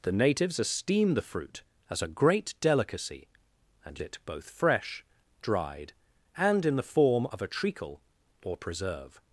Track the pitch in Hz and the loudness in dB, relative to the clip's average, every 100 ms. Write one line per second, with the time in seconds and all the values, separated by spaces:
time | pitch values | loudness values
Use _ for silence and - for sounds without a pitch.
0 | - 98 135 135 180 165 110 - - 208 | 0 2 2 2 -2 -2 -2 -4 0 2
1 | 208 131 - 92 69 - _ _ _ - | 4 2 -2 -10 -10 -16 _ _ _ -6
2 | 82 80 143 196 - - 156 139 107 87 | -6 2 4 4 -4 -2 2 2 0 -6
3 | - 69 - _ _ _ _ _ 73 71 | -10 -12 -18 _ _ _ _ _ -18 -10
4 | 78 - - 76 - - 170 117 - - | -10 -10 -10 -12 -12 0 2 2 0 -14
5 | _ _ _ _ - 101 76 73 73 _ | _ _ _ _ -2 0 -2 -10 -14 _
6 | _ _ _ - 196 202 160 135 - - | _ _ _ 0 2 4 2 0 0 6
7 | 139 120 123 98 98 - 202 - 76 71 | 6 6 0 -6 -6 -2 -4 -4 -12 -12
8 | _ _ _ _ 95 85 - 85 95 78 | _ _ _ _ -8 -6 -6 -4 -6 -6
9 | 67 - _ | -12 -20 _